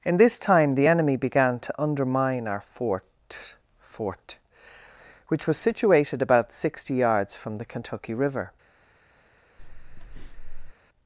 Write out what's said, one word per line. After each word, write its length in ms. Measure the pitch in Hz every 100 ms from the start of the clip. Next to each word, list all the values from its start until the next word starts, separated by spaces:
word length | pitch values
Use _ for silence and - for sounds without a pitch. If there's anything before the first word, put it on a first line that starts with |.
In 140 | - 175
this 220 | 233 -
time 320 | - 180 147
the 160 | 135 147
enemy 320 | 170 151 131
began 420 | 131 139 127 123
to 140 | - -
undermine 720 | 151 143 131 131 131 127 110
our 140 | 101
fort 960 | - - 120 95 _ _ _ - - - _ _
fort, 580 | - - 104 92 - - _ _ - - - - - - -
which 200 | 156 -
was 80 | 151
situated 680 | 233 226 214 160 147 127
about 300 | 127 123 110
sixty 440 | - 160 - - 127
yards 380 | 120 107 98
from 220 | - 117 107
the 100 | 113
Kentucky 480 | 123 - 110 -
river. 380 | 113 139 135 92 _ _ _ _ _ _ _ _ _ _ _ - - - - - - - - - - - - _ _